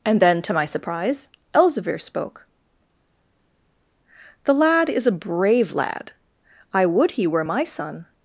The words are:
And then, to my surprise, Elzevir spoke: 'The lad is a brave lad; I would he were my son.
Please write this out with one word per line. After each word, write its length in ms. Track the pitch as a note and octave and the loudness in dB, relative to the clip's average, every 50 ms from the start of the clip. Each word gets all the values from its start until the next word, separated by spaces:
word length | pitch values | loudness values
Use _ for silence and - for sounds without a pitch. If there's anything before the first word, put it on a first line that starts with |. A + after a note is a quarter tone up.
| _ | _
And 140 | A3 G#3+ G3+ | 2 4 6
then, 220 | F#3+ F3 F3 E3+ E3+ | 6 4 4 2 -2
to 100 | - F3 | -2 -2
my 120 | D#3+ D3+ | -2 -2
surprise, 600 | D#3 - E3+ - - E3+ E3 F3 A3+ C#4+ C#4 - _ _ _ _ _ - | -2 -6 -8 -8 -6 -8 -4 -4 -4 -4 -6 -10 _ _ _ _ _ 4
Elzevir 460 | C#4 F4+ F4+ C#4+ G#3+ E3 - E3 D#3+ | 4 4 4 2 -2 -4 -4 -6 -6
spoke: 480 | - - - D3+ D3+ - _ - _ _ _ _ _ _ _ _ _ _ _ _ _ _ _ _ _ _ _ _ _ _ _ _ _ _ _ _ _ _ _ _ _ _ _ - - - _ _ _ | -8 -8 -8 -8 -8 -8 _ -20 _ _ _ _ _ _ _ _ _ _ _ _ _ _ _ _ _ _ _ _ _ _ _ _ _ _ _ _ _ _ _ _ _ _ _ -20 -20 -20 _ _ _
'The 80 | - C#4 | 0 2
lad 360 | C#4 D#4 D#4+ E4 E4 E4 D#4+ | 4 4 2 2 2 0 0
is 160 | - B3+ A3+ | -2 0 0
a 160 | B3 G3 E3 | 0 -2 -2
brave 520 | - F3 E3+ F3 F#3+ G3+ A3+ B3 A3+ D#3 - | -6 -6 -2 0 2 2 4 2 2 0 -2
lad; 400 | - - - - - - - - _ _ _ _ _ _ _ _ _ - _ - | -4 -4 -4 -6 -10 -12 -16 -20 _ _ _ _ _ _ _ _ _ -16 _ 0
I 140 | F#3+ F#3+ | 0 2
would 240 | F3 E3+ G#3 D#4 F4+ | 2 2 2 2 0
he 160 | - - F#3+ | 0 -2 -2
were 160 | D#3+ D#3 D#3+ | 0 0 -2
my 240 | D#3+ D#3 F3 A#3+ D#4+ | -2 -2 -4 -4 -4
son. 400 | - - - D3+ D3+ D3 D#3+ E3+ _ _ _ | -6 -6 -10 -10 -10 -12 -14 -16 _ _ _